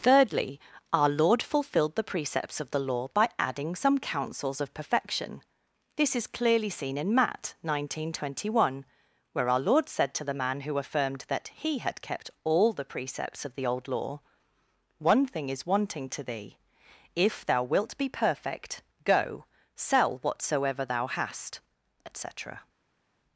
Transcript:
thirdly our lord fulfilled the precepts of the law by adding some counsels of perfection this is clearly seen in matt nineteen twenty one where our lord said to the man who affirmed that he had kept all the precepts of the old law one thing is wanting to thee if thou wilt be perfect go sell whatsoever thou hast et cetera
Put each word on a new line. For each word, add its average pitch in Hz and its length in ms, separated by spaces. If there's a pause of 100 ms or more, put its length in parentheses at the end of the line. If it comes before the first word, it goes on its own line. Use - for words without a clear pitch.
thirdly 208 580 (320)
our 147 180
lord 160 340
fulfilled 170 520
the 220 140
precepts - 500
of 139 120
the 143 80
law 131 340
by 208 240
adding 143 380
some 277 240
counsels 135 600
of 143 140
perfection - 680 (520)
this 294 200
is 233 200
clearly 226 360
seen 135 260
in 175 160
matt - 480
nineteen 156 500
twenty 165 440
one 139 300 (480)
where 131 140
our 123 120
lord 226 280
said - 280
to - 80
the 143 100
man 135 280
who 139 180
affirmed 135 480
that - 220
he 311 280
had - 240
kept - 300 (120)
all 180 300
the 143 180
precepts - 540
of 127 80
the 131 140
old 127 200
law 123 340 (760)
one 220 300
thing 147 220
is 135 180
wanting 180 420
to 139 140
thee 113 340 (580)
if 190 300
thou 127 160
wilt 156 340
be 269 140
perfect - 720 (220)
go - 420 (300)
sell 147 480
whatsoever 139 600
thou 123 220
hast - 540 (480)
et - 100
cetera - 460 (720)